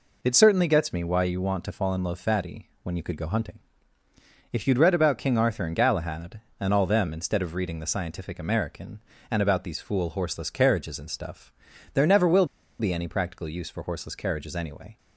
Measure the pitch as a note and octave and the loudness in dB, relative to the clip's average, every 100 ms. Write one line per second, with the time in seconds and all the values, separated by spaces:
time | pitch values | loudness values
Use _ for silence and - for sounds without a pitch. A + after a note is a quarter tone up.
0 | _ _ B2+ B2 A3 F#3+ E3+ D3+ - F2 | _ _ 0 6 6 6 4 2 2 -4
1 | E2+ F2+ F2+ F2+ F#2+ F#2+ - - F#2+ F#2 | 0 2 2 0 -2 -2 -6 -4 -2 -2
2 | F2+ E2+ - G#2+ F2+ F2 - _ F2+ F2 | -2 -2 0 0 -2 -12 -18 _ -6 -4
3 | - D#2+ E2 A2 A2+ - _ _ _ _ | -4 -4 -2 -2 -4 -12 _ _ _ _
4 | _ _ _ _ _ A2+ - B2 E3 F3 | _ _ _ _ _ -2 2 4 4 6
5 | D3+ C3+ C3+ A#2 A2+ G#2+ E2 E2 B2+ G2 | 2 2 0 2 2 0 -4 2 2 2
6 | E2 D#2 E2+ G#2+ _ _ G2 G2+ F2+ A2 | -2 -6 -10 -14 _ _ 0 2 2 2
7 | F2 D#2+ - G2+ F2 F2 F2 E2 D#2+ G2 | 0 -4 -4 -2 -2 -4 -4 -4 -6 -4
8 | E2+ - F2+ E2+ D#2+ A2 D2+ - F#2+ G#2 | -6 -8 -10 -8 -2 -2 -2 -8 -14 -14
9 | _ - - G#2+ G2 F2+ F#2 D2+ - G2+ | _ -20 -4 0 2 2 -2 -10 -4 -2
10 | E2+ G2 F2 - D#2 - C3 F#2+ D#2+ D2+ | 0 -2 -4 -4 -10 2 2 2 -2 -12
11 | D#2 - - - - _ - - - - | -12 -10 -10 -12 -20 _ -20 -20 -4 0
12 | D#3 G3 F3 F#3 F#3 _ _ - G#2+ E2+ | 4 4 4 4 2 _ _ -4 -2 0
13 | F2 G#2 F2 - D#2+ E2 E2+ - E2 E2 | -2 -2 -4 -6 -8 -6 -8 -8 -6 -8
14 | - - G2+ D#2+ D2+ F2 E2 D#2 - - | -8 -6 -4 -4 -4 -6 -6 -8 -18 -20
15 | _ | _